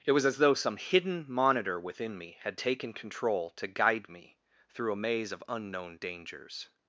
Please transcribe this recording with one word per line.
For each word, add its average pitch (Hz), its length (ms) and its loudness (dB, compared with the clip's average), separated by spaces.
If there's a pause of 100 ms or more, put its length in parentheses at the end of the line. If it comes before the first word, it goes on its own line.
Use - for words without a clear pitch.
It 139 100 4
was 139 120 4
as 131 120 4
though 143 180 8
some 110 220 -2
hidden 175 500 0
monitor 123 520 2
within 95 380 -6
me 85 240 -14
had 101 160 -4
taken 123 380 -2
control 101 640 -2
to 101 100 -6
guide 107 400 2
me 87 300 -20 (320)
through 113 240 -2
a - 20 0
maze 110 360 -2
of 90 160 -10
unknown 95 500 -6
dangers. 85 720 -12 (200)